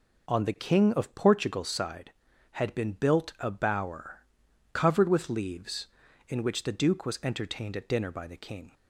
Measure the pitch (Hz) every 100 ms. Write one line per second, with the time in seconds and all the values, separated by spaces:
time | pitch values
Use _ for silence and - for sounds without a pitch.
0 | _ _ - 113 107 101 - 180 208 165
1 | - - 196 202 - 98 87 - 90 82
2 | - _ _ _ _ - 120 - 110 98
3 | 139 160 160 - 120 98 107 101 95 80
4 | - - _ _ _ _ _ - 165 165
5 | 180 175 - 110 95 87 95 - - _
6 | _ _ _ 127 117 - - 113 147 139
7 | 127 - 131 113 107 - 104 98 - 120
8 | 98 87 85 87 - 101 87 _